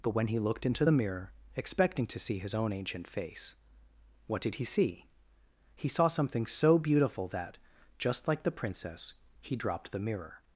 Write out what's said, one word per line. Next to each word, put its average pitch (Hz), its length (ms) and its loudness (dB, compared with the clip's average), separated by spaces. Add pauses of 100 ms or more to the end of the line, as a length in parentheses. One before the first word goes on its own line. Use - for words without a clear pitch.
But 117 100 2
when 110 160 2
he 113 120 0
looked 107 260 0
into 127 200 2
the 156 100 6
mirror, 101 420 0 (220)
expecting 131 540 0
to - 100 -8
see 101 200 -4
his 98 160 -6
own 110 180 0
ancient 95 340 -6
face - 480 -8 (720)
what 107 160 -2
did 110 140 -2
he 123 80 -4
see? 117 420 0 (680)
He - 100 -6
saw 165 220 4
something 127 380 0
so 160 320 6
beautiful 147 500 2
that, 87 300 -8 (380)
just - 300 -2
like 156 160 -2
the 175 80 2
princess, - 600 -8 (280)
he - 140 -6
dropped 95 380 -4
the 98 80 -4
mirror. 98 400 -6 (140)